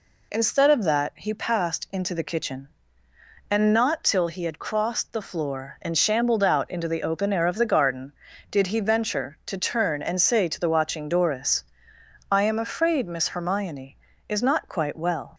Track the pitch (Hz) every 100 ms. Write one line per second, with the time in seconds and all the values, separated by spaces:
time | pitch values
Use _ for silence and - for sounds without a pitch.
0 | _ _ _ 226 226 - 285 285 185 147
1 | 143 - 208 214 - 226 175 - - 190
2 | 185 165 156 165 - 135 139 _ _ _
3 | _ _ - - - 208 214 214 254 320
4 | - 196 170 175 170 156 - 214 220 226
5 | - 220 - 170 143 135 135 - - 165
6 | - 220 240 220 190 151 - 175 165 165
7 | 160 160 202 190 170 190 226 175 139 127
8 | 135 _ - - - 208 180 220 202 226
9 | 220 147 127 - - 190 - 233 196 147
10 | 147 180 - 233 175 - 170 160 156 160
11 | 151 175 175 131 139 - - - - -
12 | - - - 196 214 220 226 - 330 320
13 | 180 170 - 180 170 196 190 139 135 -
14 | _ _ - 208 240 311 - - 151 -
15 | 175 156 -